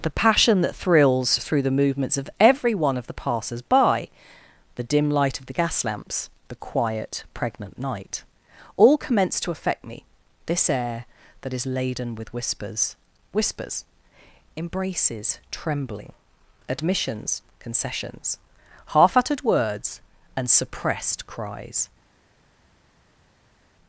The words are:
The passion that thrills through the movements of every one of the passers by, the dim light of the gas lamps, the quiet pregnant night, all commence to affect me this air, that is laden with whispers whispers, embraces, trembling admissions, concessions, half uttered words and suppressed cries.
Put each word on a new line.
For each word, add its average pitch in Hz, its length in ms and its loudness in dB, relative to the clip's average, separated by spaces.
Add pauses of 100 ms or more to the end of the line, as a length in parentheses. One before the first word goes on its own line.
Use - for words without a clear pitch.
The 160 60 0
passion 208 520 4
that 160 140 0
thrills 135 640 4
through 143 220 0
the 131 80 0
movements 135 460 2
of 139 140 -6 (100)
every 240 340 6
one 147 220 2
of 123 100 -4
the - 80 -12
passers 120 460 -4
by, 160 480 4 (680)
the 123 80 -4
dim 147 260 2
light 139 300 2
of 127 60 -16
the - 80 -12
gas 170 300 -2
lamps, 110 460 -6 (180)
the 117 80 -12
quiet 113 800 -4
pregnant - 440 -6
night, 117 460 -8 (540)
all 254 180 8
commence 214 460 0
to 180 100 -4
affect - 340 -4
me - 200 -14 (400)
this 175 240 0
air, 120 360 -2 (360)
that 127 120 -6
is 127 120 -4
laden 127 500 -2
with 113 180 -10
whispers - 600 -6 (360)
whispers, - 540 -4 (720)
embraces, 170 800 -4 (140)
trembling 135 600 -4 (560)
admissions, 151 720 -4 (180)
concessions, - 800 -8 (500)
half 165 280 6
uttered 262 260 2
words 120 600 0 (340)
and 123 140 -4
suppressed - 760 -2
cries. 107 640 -8 (2000)